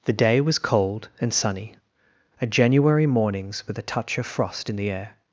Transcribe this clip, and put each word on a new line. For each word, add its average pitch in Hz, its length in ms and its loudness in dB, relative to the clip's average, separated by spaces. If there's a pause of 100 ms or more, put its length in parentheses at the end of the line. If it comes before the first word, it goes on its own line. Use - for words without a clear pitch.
The 131 80 0
day 113 280 4
was 151 160 0
cold 104 520 0 (100)
and 120 120 0
sunny, 101 440 -4 (680)
a 127 60 -2
January 139 580 4
mornings 104 640 0
with 104 100 -8
a 101 60 -10
touch - 340 -6
of 123 80 -4
frost - 460 -4
in 107 80 -4
the 101 120 -2
air. 98 280 -8 (160)